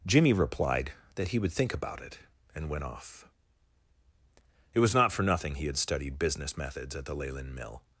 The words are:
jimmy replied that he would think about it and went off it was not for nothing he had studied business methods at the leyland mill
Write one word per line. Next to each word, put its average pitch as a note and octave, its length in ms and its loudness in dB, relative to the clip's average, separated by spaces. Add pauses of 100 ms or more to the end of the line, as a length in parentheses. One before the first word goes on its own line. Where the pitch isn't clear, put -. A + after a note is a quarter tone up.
jimmy C#3 280 8
replied C2+ 580 2 (240)
that F#2 140 -2
he A#2+ 100 0
would F#2+ 120 0
think B2+ 220 0
about - 280 -6
it - 180 -16 (360)
and D#2 140 -6
went D2 140 -4
off - 440 -12 (1500)
it A#2 60 4
was A#2 160 4
not B2 160 6
for - 120 -2
nothing F2 320 2
he D2 120 -4
had C#2 100 -2
studied C#2 400 -2
business D2 400 -2
methods C#2 380 -8
at C#2 100 -8
the C#2+ 80 -6
leyland C2+ 400 -6
mill A1+ 300 -12 (160)